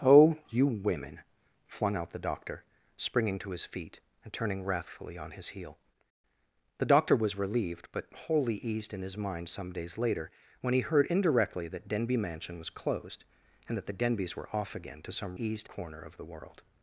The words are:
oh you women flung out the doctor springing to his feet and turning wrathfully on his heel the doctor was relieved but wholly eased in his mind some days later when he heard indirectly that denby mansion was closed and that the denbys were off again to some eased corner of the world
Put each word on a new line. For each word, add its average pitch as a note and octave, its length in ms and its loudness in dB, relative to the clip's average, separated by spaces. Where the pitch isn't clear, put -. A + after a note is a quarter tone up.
oh D3+ 320 12
you B2 160 4
women G2 540 -2
flung G#2 280 -2
out E2+ 140 -4
the - 80 -12
doctor E2 460 -6
springing A2 400 0
to G2 140 -8
his F2 160 -8
feet - 320 -10
and A2 100 -12
turning G2 300 -4
wrathfully F2+ 520 -6
on D#2+ 220 -10
his G2 120 -10
heel F2 280 -12
the B2+ 80 2
doctor C#3+ 280 6
was G#2+ 220 0
relieved G2+ 540 -2
but - 240 -8
wholly C3+ 440 0
eased A2 340 -4
in F#2+ 80 -6
his F#2+ 160 -6
mind F2+ 320 -4
some F2+ 240 -6
days F2 240 -6
later G#2 340 0
when B2 120 0
he C3 60 4
heard C#3+ 280 4
indirectly B2+ 600 2
that F2 220 -8
denby A#2 260 0
mansion F2 420 -4
was D#2+ 120 -6
closed F#2+ 560 -6
and A#2+ 80 -4
that G2+ 100 -6
the G2 80 -6
denbys G#2 400 -2
were - 220 -8
off G#2 200 -4
again D#2 260 -10
to - 100 -8
some F#2 280 -4
eased A2 340 -4
corner D#2 360 -10
of D#2+ 160 -14
the D#2 80 -10
world - 360 -14